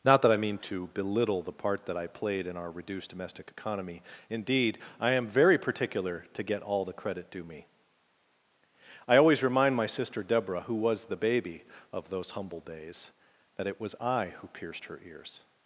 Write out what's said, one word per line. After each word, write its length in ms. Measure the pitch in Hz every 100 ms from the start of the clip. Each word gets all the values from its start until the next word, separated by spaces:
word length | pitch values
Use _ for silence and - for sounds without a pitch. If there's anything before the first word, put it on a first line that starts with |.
Not 200 | 131 135
that 80 | 120
I 60 | 107
mean 200 | 107 101
to 280 | - 95 90
belittle 560 | - 98 107 110 95
the 80 | 87
part 340 | - 104 98
that 120 | - 87
I 100 | 87
played 400 | - 107 98 90
in 100 | 87
our 140 | 87
reduced 400 | 85 85 98 -
domestic 400 | 92 87 - -
economy. 520 | - 107 101 92 87 - - -
Indeed, 500 | 113 104 131 117 - - -
I 100 | 117
am 160 | 131 113
very 320 | 113 170 175
particular 680 | - - 123 107 90 85 -
to 80 | -
get 200 | 101 101
all 220 | - 101
the 80 | 92
credit 380 | 90 107 90 85
due 120 | 92
me. 240 | 82 78 - _ _ _ _ _ _ _ _ _ _ _ - - -
I 100 | 123
always 260 | 160 139
remind 320 | 127 131 135
my 120 | 127 107
sister 360 | - 120 113
Deborah, 400 | 95 113 95 87
who 140 | 101
was 300 | 113 113 110
the 120 | - 92
baby 460 | 110 123 90 80 - - -
of 160 | 95 82
those 220 | 92 90
humble 300 | - 95 85
days, 500 | 82 80 80 87 - _ _ _ _
that 120 | - 98
it 140 | -
was 140 | 107 -
I 340 | 120 127 92 -
who 80 | -
pierced 360 | - 87 -
her 160 | - 73
ears. 440 | 90 76 - - _ _